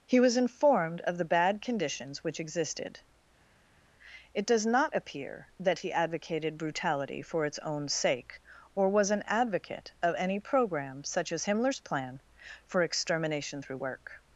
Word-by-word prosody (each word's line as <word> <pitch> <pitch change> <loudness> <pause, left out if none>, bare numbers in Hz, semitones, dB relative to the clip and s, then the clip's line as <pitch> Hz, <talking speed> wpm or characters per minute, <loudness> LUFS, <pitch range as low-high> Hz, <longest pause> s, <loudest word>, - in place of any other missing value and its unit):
He 255 - +6
was 250 -1 +7
informed 240 - +4
of 175 0 -2
the 175 -2 -2
bad 185 +4 +4
conditions 145 - -3
which 165 -1 -4
existed. 160 -2 -4 1.3
It 205 - -2
does 230 -1 +4
not 255 +7 +3
appear - - -6
that 180 -4 +2
he 185 - -5
advocated 160 -1 -2
brutality 150 -3 -2
for 165 -3 -2
its 150 - -4
own 145 -2 -5
sake, - - +1 0.3
or 195 -1 +3
was 205 +1 +4
an 210 -1 +1
advocate 215 -5 -1
of 170 -1 +3
any 190 +2 -1
program 160 - 0
such 170 +2 -2
as 165 +2 -2
Himmler's 240 +7 +1
plan 135 -3 -5 0.5
for 180 -2 +3
extermination 155 -4 -1
through 135 -1 -9
work. 130 -1 -8
170 Hz, 150 wpm, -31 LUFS, 150-210 Hz, 1.3 s, was